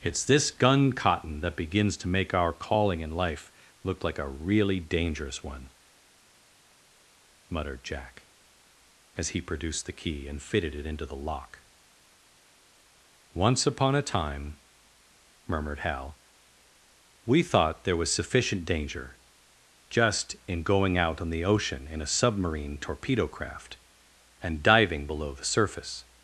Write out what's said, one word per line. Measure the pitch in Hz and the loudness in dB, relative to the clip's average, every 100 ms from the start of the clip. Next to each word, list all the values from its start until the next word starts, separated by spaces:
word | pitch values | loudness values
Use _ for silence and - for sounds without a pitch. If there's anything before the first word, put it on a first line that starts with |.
"It's | 85 - | -2 -2
this | - 147 147 | 4 4 4
gun | - 127 139 139 | 4 6 6 4
cotton | 123 98 87 80 73 | 4 2 2 -2 -4
that | 85 | -4
begins | - 80 98 104 - | -2 0 2 2 0
to | 92 | 0
make | 95 92 | 0 2
our | 92 85 | 2 2
calling | - - 107 104 82 | -2 0 2 2 0
in | 78 | -4
life | 82 90 73 - - - _ | -2 -2 -4 -12 -20 -20 _
look | 95 87 | -6 -2
like | 82 78 | -4 -4
a | 71 | -8
really | 67 82 107 101 95 | -6 2 2 2 0
dangerous | 78 85 85 78 71 - | -2 0 0 -2 -8 -8
one," | 73 69 65 _ _ _ _ _ _ _ _ _ _ _ _ _ _ _ _ _ _ | -10 -12 -16 _ _ _ _ _ _ _ _ _ _ _ _ _ _ _ _ _ _
muttered | 82 73 65 | -6 -6 -10
Jack, | - 71 67 - - _ _ _ _ _ _ _ _ - | -10 -10 -12 -20 -20 _ _ _ _ _ _ _ _ -6
as | 92 | -4
he | 90 | -4
produced | 80 80 82 78 | -6 -6 -4 -6
the | - | -10
key | - 90 73 69 | -8 -6 -6 -8
and | 76 | -10
fitted | - 107 82 | -2 -2 -2
it | 73 | -6
into | 76 76 | -8 -8
the | 71 69 | -8 -8
lock. | 76 71 - - _ _ _ _ _ _ _ _ _ _ _ _ _ _ _ _ _ | -6 -8 -10 -20 _ _ _ _ _ _ _ _ _ _ _ _ _ _ _ _ _
"Once | 82 104 127 143 | 2 2 4 0
upon | - 135 139 | 2 2 2
a | |
time," | 139 92 76 71 73 73 _ _ _ _ _ _ _ _ | 0 -2 -2 -4 -8 -12 _ _ _ _ _ _ _ _
murmured | - 78 76 73 | -4 -4 -2 -4
Hal, | 85 69 69 - _ _ _ _ _ _ _ _ _ _ | -4 -4 -8 -16 _ _ _ _ _ _ _ _ _ _
"we | - 151 | 2 2
thought | 170 101 80 80 | 6 4 4 0
there | - 85 | -2 0
was | 82 | 0
sufficient | - - 127 120 101 | -2 2 2 2 -4
danger, | 85 82 73 - 67 - _ _ _ _ _ _ _ | -2 -2 -2 -8 -12 -18 _ _ _ _ _ _ _
just | - 113 - - - - | 4 4 2 -6 -10 -4
in | 87 | -4
going | 82 98 95 90 | 2 4 4 4
out | 85 80 | 2 0
on | 82 | -4
the | 82 | -2
ocean | 87 107 - 71 67 | 2 2 2 -8 -8
in | 78 | -8
a | 76 | -2
submarine | - 123 101 90 78 71 73 | 2 2 2 -2 -2 -6 -8
torpedo | - - - 127 76 | -8 -6 -2 0 0
craft, | - 64 - - - _ _ _ _ _ _ | -4 -10 -12 -16 -20 _ _ _ _ _ _
and | 87 78 | -6 2
diving | 82 110 98 78 | 6 6 6 0
below | 71 76 73 | -4 -6 -6
the | 69 | -6
surface." | - - 101 - - - - _ | -2 2 0 -2 -12 -14 -16 _